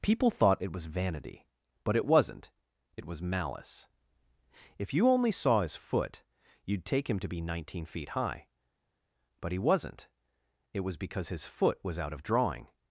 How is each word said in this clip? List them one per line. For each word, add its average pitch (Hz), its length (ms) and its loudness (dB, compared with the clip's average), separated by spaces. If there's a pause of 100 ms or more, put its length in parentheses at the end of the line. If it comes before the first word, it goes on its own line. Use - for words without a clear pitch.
People 226 300 4
thought 95 320 4
it 92 100 -4
was 82 140 -6
vanity, 82 580 -4 (380)
but 107 120 2
it 113 100 4
wasn't, 135 440 4 (480)
it - 80 -10
was 80 160 -6
malice. 85 680 -4 (920)
If 101 160 -4
you 202 120 4
only 247 240 4
saw 117 300 4
his 82 140 -2
foot, - 480 -4 (420)
you'd 98 200 -4
take 139 220 -2
him 104 120 0
to 92 80 -4
be 85 120 -4
nineteen 82 460 -6
feet 78 240 -8
high, 110 380 -4 (920)
but 87 120 -4
he 90 60 -2
wasn't; 127 500 -2 (680)
it 101 60 0
was 90 160 -2
because 92 320 -4
his 85 160 -6
foot - 400 0
was 85 120 -4
out 76 160 -4
of 69 120 -12
drawing. 101 420 0 (240)